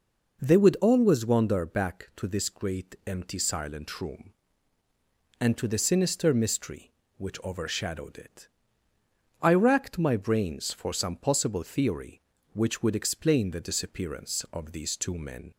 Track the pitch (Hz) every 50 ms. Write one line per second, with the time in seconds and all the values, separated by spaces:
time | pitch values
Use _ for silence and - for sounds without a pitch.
0 | _ _ _ _ _ _ _ _ 139 127 165 202 202 185 - - - 220 254 247
1 | 240 208 156 120 113 113 120 113 113 101 104 92 87 87 _ 104 98 87 - _
2 | - _ _ - - 95 101 101 - - _ - - 98 95 92 90 _ - _
3 | _ - 95 90 87 - - 90 - - - 82 76 76 73 76 78 - - -
4 | 98 78 - - - 98 _ _ _ _ _ _ _ _ _ _ _ _ _ _
5 | _ _ _ _ _ _ _ _ 120 120 113 - - 107 104 104 - - 180 185
6 | 185 165 - - - 165 135 117 113 107 - - - - 71 - - _ _ _
7 | _ _ _ _ 95 92 - - - 95 90 90 80 80 - - - 87 82 78
8 | 69 - - - - - _ - - _ _ _ _ _ _ _ _ _ _ _
9 | _ _ _ _ _ _ _ _ - 170 170 180 214 247 269 262 262 - - -
10 | 165 147 123 101 95 110 110 110 101 85 73 67 - - - - - 92 87 -
11 | - 90 87 - - 139 139 - - 131 101 90 80 - - - 143 117 85 69
12 | 65 67 - _ _ _ _ _ _ _ _ 101 113 113 - - - 113 104 107
13 | - - - _ - 160 156 131 104 92 82 85 82 - 90 - - - _ -
14 | 92 80 69 - - - - - - - - 82 80 80 85 80 76 - - -
15 | - 95 90 85 76 67 64 62 - - _